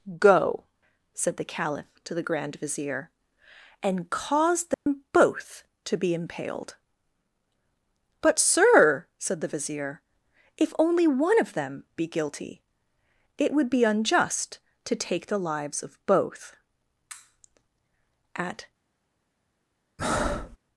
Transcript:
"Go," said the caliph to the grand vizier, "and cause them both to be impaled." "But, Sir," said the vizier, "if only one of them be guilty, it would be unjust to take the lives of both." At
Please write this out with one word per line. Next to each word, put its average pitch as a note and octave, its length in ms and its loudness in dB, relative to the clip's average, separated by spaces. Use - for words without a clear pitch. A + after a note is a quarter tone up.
"Go," - 460 4
said - 240 -4
the - 80 -8
caliph - 600 -8
to E3+ 100 -10
the E3+ 80 -4
grand D3 320 -4
vizier, C#3+ 560 -8
"and F#3 260 -4
cause D#4+ 560 0
them - 380 -2
both - 500 2
to - 100 -2
be F3 200 -2
impaled." - 600 -10
"But, D#4 160 4
Sir," C#4+ 680 4
said F3 240 -6
the F3+ 60 -6
vizier, D3 520 -8
"if D#4 220 0
only E4+ 280 4
one D#4 320 4
of - 140 0
them C#3 320 -6
be E3 100 -2
guilty, - 560 -6
it - 160 2
would C#4 160 2
be B3 160 2
unjust A3 760 0
to - 100 -2
take F3+ 300 -4
the G#3 120 -2
lives D3+ 440 -4
of - 240 -16
both." - 500 0
At - 340 -8